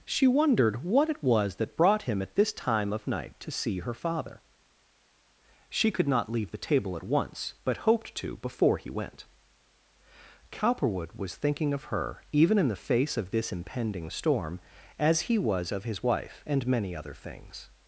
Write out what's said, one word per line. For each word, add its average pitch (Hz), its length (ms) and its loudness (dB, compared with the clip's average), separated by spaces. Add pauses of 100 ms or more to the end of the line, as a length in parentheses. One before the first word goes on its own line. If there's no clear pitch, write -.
She - 220 2
wondered 190 560 4
what 254 260 2
it - 140 -6
was 107 320 2
that - 220 -4
brought 196 260 4
him 101 180 -2
at - 160 -2
this 214 180 2
time 107 400 0
of 110 140 -6
night 85 340 -6
to - 100 -10
see 98 280 -2
her 101 140 -6
father. 165 480 -6 (1300)
She - 220 0
could 147 160 0
not 123 240 0
leave 113 200 -2
the - 140 -8
table 98 320 0
at - 60 -6
once, 113 640 -4
but 123 200 -2
hoped 226 300 2
to - 220 -6
before 123 400 2
he - 120 -10
went. 82 360 -8 (1300)
Cowperwood 110 640 0
was 95 220 -6
thinking 147 400 0
of 139 100 -8
her, 69 380 -2 (100)
even 170 240 6
in 165 120 4
the 101 60 0
face 127 440 0
of 95 100 -6
this 113 240 -2
impending 95 560 -4
storm, 90 500 -2 (380)
as 165 240 2
he 233 160 0
was 101 340 0
of 101 120 -2
his 110 180 -4
wife, 113 460 -2
and 139 180 0
many 110 300 0
other 78 180 -8
things. - 560 -14 (180)